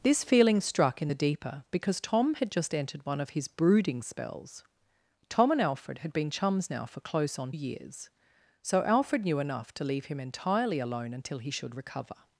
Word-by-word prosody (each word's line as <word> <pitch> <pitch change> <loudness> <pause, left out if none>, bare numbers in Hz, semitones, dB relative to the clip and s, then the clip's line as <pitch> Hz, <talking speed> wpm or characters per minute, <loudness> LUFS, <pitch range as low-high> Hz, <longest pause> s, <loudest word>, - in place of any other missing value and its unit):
This 285 +4 +5
feeling 230 -5 +7
struck 150 -8 +2
in 150 - -2
the 145 - -1
deeper 145 -1 -2
because 180 +1 0
Tom 245 +8 +2
had 260 -8 -3
just 170 -2 -1
entered 145 -1 -4
one 140 0 -3
of 140 - -5
his 150 -3 -4
brooding 170 - +4
spells. - - -10 0.7
Tom 235 +6 +5
and 315 -6 +3
Alfred 135 - -2
had 165 -2 -8
been 150 -2 -1
chums 195 +2 0
now - - -5
for - - -13
close 150 -3 -2
on 130 -1 -6
years, 145 -4 -9 0.5
so 185 0 +2
Alfred 245 +1 +3
knew 155 -4 +1
enough 135 -5 -5
to 150 - -6
leave 140 0 -3
him 150 - -7
entirely 185 - -1
alone 120 -1 -5
until 130 +2 -8
he 145 - -7
should 125 -3 -6
recover. 135 - -10
150 Hz, 195 wpm, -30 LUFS, 135-200 Hz, 0.7 s, feeling